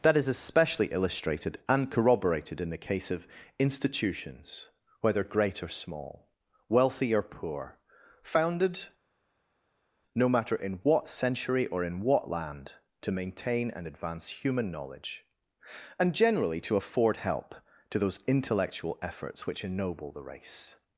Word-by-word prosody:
That 155 -1 +7
is 140 -2 +4
especially 160 +5 +5
illustrated 95 -1 -1
and 135 0 +3
corroborated 100 -12 +2
in 85 -2 -4
the 80 - -6
case 95 +2 -1
of 90 0 -5 0.3
institutions 135 0 0 0.3
whether 105 -3 +2
great 100 -1 0
or - - -7
small, - - -4 0.4
wealthy 125 +1 +3
or 105 -2 +3
poor, 105 - -9 0.4
founded, 175 +3 +1 1.3
no 125 +2 +4
matter 125 -2 +2
in 95 -2 -5
what 155 +6 +4
century 125 0 +3
or 90 -1 -3
in 90 +1 -5
what 130 +7 +2
land, 75 -5 -7 0.3
to - - -2
maintain 95 +6 -2
and 85 -6 -11
advance 80 +2 -4
human 125 -7 -1
knowledge, 75 -5 -9 0.7
and 180 -2 +3
generally 210 - +4
to 110 - +2
afford 110 +2 +1
help - - -4 0.4
to - - 0
those 100 -1 0
intellectual 120 -8 0
efforts - - -7
which - - -3
ennoble 90 -6 -5
the - - -12
race. - - -2
105 Hz, 135 wpm, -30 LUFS, 90-130 Hz, 1.3 s, That